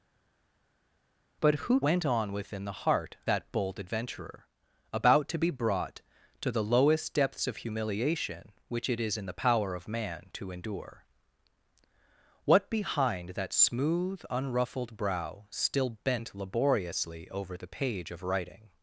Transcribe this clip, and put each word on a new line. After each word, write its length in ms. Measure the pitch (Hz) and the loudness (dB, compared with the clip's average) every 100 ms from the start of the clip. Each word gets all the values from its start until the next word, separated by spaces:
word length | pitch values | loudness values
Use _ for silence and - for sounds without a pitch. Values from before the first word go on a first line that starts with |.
| _ _ _ _ _ _ _ _ _ _ _ _ _ _ | _ _ _ _ _ _ _ _ _ _ _ _ _ _
But 160 | 151 147 | 2 2
who 240 | - 135 | 2 2
went 260 | 143 180 | 4 2
on 260 | 160 120 104 | 2 2 0
within 340 | 101 98 98 | -4 -4 -6
the 200 | 98 98 | -6 -2
heart 320 | - 123 82 - | 2 2 0 -6
that 260 | - 101 - | 0 0 0
bold 300 | 113 95 95 | -2 -2 -4
adventurer, 680 | 92 110 123 - 80 - _ _ _ _ _ | -4 -4 -4 -8 -10 -12 _ _ _ _ _
about 340 | 113 131 143 143 | 2 6 6 4
to 100 | 156 | 0
be 120 | 175 | 0
brought 520 | 135 113 95 78 - _ _ _ _ | 0 0 2 -2 -8 _ _ _ _
to 120 | 127 | -2
the 100 | 113 | 0
lowest 500 | 107 123 143 156 - | 4 6 6 4 0
depths 360 | - 139 - - | 0 0 0 -4
of 80 | - | -4
humiliation 960 | 117 110 110 101 131 165 - 85 - - _ | -4 -2 -2 0 0 0 -4 -8 -12 -20 _
which 200 | 120 - | -4 -2
it 120 | 113 | 0
is 160 | 113 107 | 0 -2
in 100 | 95 | -6
the 60 | |
power 420 | - 127 117 98 | 0 2 4 2
of 140 | 90 95 | -4 -4
man 380 | 113 101 85 90 | -4 -4 -6 -10
to 180 | - 95 | -10 -8
endure? 520 | 90 110 95 - - _ _ _ _ _ _ _ _ _ _ _ _ _ _ | -6 -6 -6 -8 -14 _ _ _ _ _ _ _ _ _ _ _ _ _ _
What 260 | - 180 - | 6 6 6
behind 600 | 220 190 - 131 95 90 | -2 0 2 2 0 -4
that 220 | 92 95 | -4 -2
smooth 680 | - - 120 147 170 185 190 - | 0 0 0 0 0 -2 -6 -4
unruffled 680 | 127 135 123 123 131 123 107 | -4 0 -2 -2 -4 -6 -4
brow 500 | 101 90 82 90 107 | -2 0 -4 -8 -12
still 400 | - - 139 131 | -4 -2 0 -2
bent 440 | 113 - 120 113 | -2 -2 -2 -4
laboriously 920 | 98 95 113 139 120 87 82 82 82 - | -8 -2 2 2 2 0 -4 -6 -8 -6
over 260 | 98 92 90 | -6 -4 -8
the 100 | 90 | -8
page 460 | - 135 101 85 | -4 -2 -2 -6
of 100 | 85 | -6
writing? 480 | 92 95 85 - - _ | -2 -2 -2 -12 -20 _